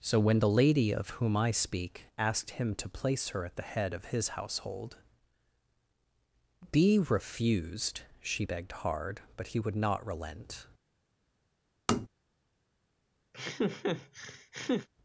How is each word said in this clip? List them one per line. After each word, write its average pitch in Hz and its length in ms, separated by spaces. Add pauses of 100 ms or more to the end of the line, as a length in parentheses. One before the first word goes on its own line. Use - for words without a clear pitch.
So - 160
when 107 200
the 107 100
lady 123 420
of 107 200
whom 107 260
I 113 140
speak - 560 (100)
asked 110 340
him 113 240
to - 140
place - 400
her 92 160
at - 100
the - 60
head 98 320
of 92 120
his 117 240
household, 104 680 (1700)
be 196 260
refused: 110 1040 (180)
she - 240
begged 90 300
hard, 87 500 (140)
but - 140
he 120 100
would 107 160
not 104 320
relent. 80 600 (4000)